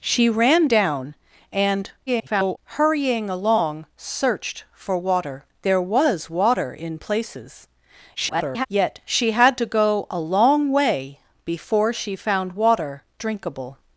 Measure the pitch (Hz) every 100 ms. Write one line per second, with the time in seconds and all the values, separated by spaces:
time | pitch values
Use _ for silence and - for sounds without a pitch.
0 | - - 233 220 240 330 302 226 185 143
1 | 131 - _ _ _ 196 202 196 196 _
2 | - 240 - 202 190 - _ - 311 302
3 | 277 233 208 185 208 220 160 151 156 _
4 | - - 262 196 - - - _ - 180
5 | 185 180 156 135 _ _ 190 185 180 220
6 | 311 190 - 165 208 233 131 127 165 160
7 | - 214 226 131 110 - - _ _ -
8 | - - - - - 226 262 202 180 -
9 | - - 226 214 254 254 220 220 214 208
10 | - 180 160 185 247 294 294 277 277 147
11 | 135 139 _ _ - 170 - 214 214 233
12 | - 190 220 196 185 180 220 165 147 143
13 | _ _ 220 214 185 143 127 131 _